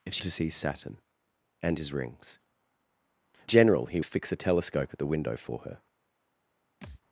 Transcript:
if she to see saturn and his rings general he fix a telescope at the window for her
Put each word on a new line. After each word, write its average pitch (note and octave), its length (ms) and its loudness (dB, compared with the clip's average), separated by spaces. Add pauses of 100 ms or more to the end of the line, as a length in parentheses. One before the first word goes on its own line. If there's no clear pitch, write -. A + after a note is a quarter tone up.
if - 120 -6
she - 100 -2
to F2+ 100 -4
see E2 160 -2
saturn - 500 -6 (640)
and E2 160 0
his C#2+ 140 -6
rings B1+ 480 -8 (1080)
general A2 380 8
he E2+ 200 -2
fix - 280 -4
a F2+ 40 -2
telescope E2+ 540 0
at - 80 -16
the C#2+ 80 -2
window D2 300 -2
for - 240 -10
her - 200 -14 (1300)